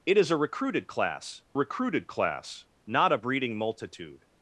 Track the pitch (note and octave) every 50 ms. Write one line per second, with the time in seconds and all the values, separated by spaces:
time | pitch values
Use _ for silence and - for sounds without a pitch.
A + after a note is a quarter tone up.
0 | _ - G3 G#3 F#3 C#3+ E3 D3 D3+ D3 - - C4+ C4+ G3+ C3+ F#2 - - A#2+
1 | G2+ E2+ D2+ C2+ - - - - _ _ _ C3+ C#3 - - - B3+ B3+ E3+ B2
2 | F2 - - - F#2+ E2+ D2 C2 - - - - - _ _ _ _ - A2+ C#3+
3 | E3+ F#3 D#3 A#2 G#2 B2 C3 C3+ C3 A#2+ A2 G#2+ A2 A2 A2 - A2 F#2+ - -
4 | E2+ D2+ C#2 C2+ _ _ _ _